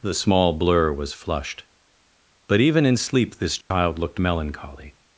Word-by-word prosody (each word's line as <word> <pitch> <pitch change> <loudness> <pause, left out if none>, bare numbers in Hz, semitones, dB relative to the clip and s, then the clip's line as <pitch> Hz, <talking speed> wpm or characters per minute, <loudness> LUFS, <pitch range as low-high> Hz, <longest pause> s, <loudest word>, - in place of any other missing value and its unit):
The - - -4
small 95 -4 +3
blur 85 -1 +2
was 75 0 -6
flushed, - - -7 0.8
but 100 - +3
even 155 +3 +4
in 125 -1 +3
sleep 125 -1 0
this - - -3
child 90 -3 -2
looked 85 +2 -6
melancholy. 75 -4 -5
85 Hz, 150 wpm, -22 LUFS, 80-105 Hz, 0.8 s, even